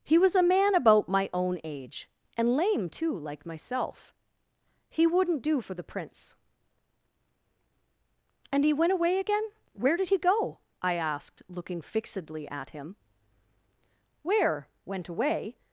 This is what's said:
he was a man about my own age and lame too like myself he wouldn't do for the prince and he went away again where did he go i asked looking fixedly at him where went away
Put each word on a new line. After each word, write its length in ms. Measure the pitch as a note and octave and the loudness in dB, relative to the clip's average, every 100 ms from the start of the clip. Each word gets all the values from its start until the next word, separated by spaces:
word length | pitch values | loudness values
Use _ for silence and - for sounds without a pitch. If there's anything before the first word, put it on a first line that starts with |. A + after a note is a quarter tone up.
he 140 | - E4 | 4 4
was 180 | F#4 | 6
a 80 | F#4+ | 4
man 320 | F4 F#4 G4+ | 4 4 4
about 320 | F#4+ A#3 G#3+ - | 4 6 6 4
my 220 | F#3+ G3 | -2 0
own 260 | F3+ F3+ F3+ | -2 -2 -2
age 460 | D#3+ C#3+ C3 - - _ _ | -6 -10 -10 -14 -16 _ _
and 200 | - A#3 | 0 2
lame 340 | C4 G4 F4 F3 | 2 2 0 -2
too 280 | - E4 G3 | -4 -4 -4
like 280 | D3 D3 | -6 -10
myself 680 | E3 D#3+ - B3+ G3+ - - _ _ _ _ _ _ _ _ | -10 -10 -6 -4 -4 -8 -20 _ _ _ _ _ _ _ _
he 180 | - E4 | 0 2
wouldn't 340 | F4 F4+ D#4 | 4 2 0
do 200 | D4 D4+ | 0 -2
for 160 | - | -2
the 80 | F3+ | -10
prince 520 | - G3 D#3+ - - - _ _ _ _ _ _ _ _ _ _ _ _ _ _ _ _ _ _ _ _ - | -8 -8 -6 -8 -10 -12 _ _ _ _ _ _ _ _ _ _ _ _ _ _ _ _ _ _ _ _ -2
and 140 | C#4+ | 2
he 80 | D4 | 2
went 200 | C#4+ E4 | 4 2
away 260 | F#4 E4+ F#4+ | 4 2 0
again 320 | F#4+ G#4 G#4+ _ _ | 0 -2 -2 _ _
where 240 | - B3 E4 | -2 0 0
did 120 | F#4+ | 0
he 80 | F#4+ | 2
go 420 | F4 G#4+ G3 - _ _ | 2 2 -2 -6 _ _
i 140 | F3+ | -2
asked 480 | F3 D#3+ D3 - _ - | 0 -2 -4 -8 _ -12
looking 340 | F3 - F3 | -10 -6 -8
fixedly 680 | - A3 - G3 D#3 D#3 D3 | -4 -4 -2 -6 -6 -10 -8
at 220 | C#3+ C3+ | -10 -10
him 240 | D3+ D3 G3+ _ _ _ _ _ _ _ _ _ _ _ _ | -12 -12 -14 _ _ _ _ _ _ _ _ _ _ _ _
where 460 | D#4 G#4+ B3+ D3 - _ | -2 2 2 0 -8 _
went 240 | - F#3+ - | -8 -8 -6
away 500 | E3+ C#4+ E3+ E3+ - _ | -2 -2 -2 -6 -12 _